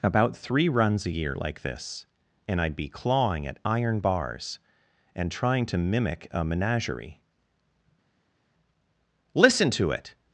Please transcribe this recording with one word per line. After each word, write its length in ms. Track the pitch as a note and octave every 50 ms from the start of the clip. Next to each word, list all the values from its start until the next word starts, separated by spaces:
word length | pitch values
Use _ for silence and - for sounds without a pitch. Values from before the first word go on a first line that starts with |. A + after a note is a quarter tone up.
| -
About 320 | G2+ F2 G#2+ A2+ A#2+ A#2
three 320 | - - - A#2+ C#3 E3
runs 380 | F3 C3 A#2+ A2 G#2+ G#2 G2+ -
a 60 | F#2
year 260 | D#2+ E2 D#2+ C#2+ C2+
like 280 | - - D#2 D2+ -
this 440 | - C#2 B1 - - - - - - _ _ _ _ _ _ _ _ -
and 120 | G2 F2
I'd 140 | E2 D#2+ D2
be 120 | D2+ D2+ C#2
clawing 580 | - - - A#2+ B2+ C3+ B2+ G#2+ F2 D#2 C#2+
at 120 | C#2 - -
iron 380 | _ G#2+ A2 A#2 A#2+ A#2 A2+ G#2+
bars 580 | F#2+ G2 F#2 F2 C#2+ A#1+ A#1 C2 - - - - _ _ _ _ _ _ _ _ _ _ _
and 160 | - F2 F2
trying 360 | - - - B2 C3 C3 A#2+
to 120 | - - F2
mimic 500 | F2 F2+ G#2 B2 A#2 E2 D#2+ - - -
a 140 | - F2 E2
menagerie. 760 | D#2+ E2 F2 F#2+ A2 A#2+ A#2 - - C2 A#1 A1 - - _ _ _ _ _ _ _ _ _ _ _ _ _ _ _ _ _ _ _ _ _ _ _ _ _ _ _ _ _ _ _ _ _ _ _ _ _ _ _ _ _ _ _ _
Listen 340 | C#3+ G3+ C4 B3 - D#4 -
to 200 | - - G2+ D2+
it!" 240 | B1+ - - - - _ _ _